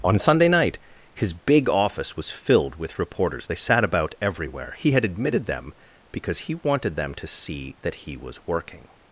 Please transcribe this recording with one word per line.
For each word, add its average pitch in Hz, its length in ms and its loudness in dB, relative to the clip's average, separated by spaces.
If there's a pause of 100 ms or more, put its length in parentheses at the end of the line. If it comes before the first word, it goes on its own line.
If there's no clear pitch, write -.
On 98 140 6
Sunday 160 300 6
night 170 320 2 (340)
his 95 200 -2
big 135 360 4
office 95 460 0
was - 160 -6
filled 73 460 2
with 80 200 -6
reporters. - 500 -2
They - 80 -4
sat 117 280 2
about 85 380 -2
everywhere. 73 560 -6
He 143 160 2
had 131 140 2
admitted 110 420 -2
them 69 280 -6 (380)
because - 280 -4
he - 140 -6
wanted 139 420 -2
them 73 200 -4
to - 120 -8
see 69 540 -6
that 85 140 -4
he 71 200 -12
was 64 300 -12
working. 82 420 -6 (240)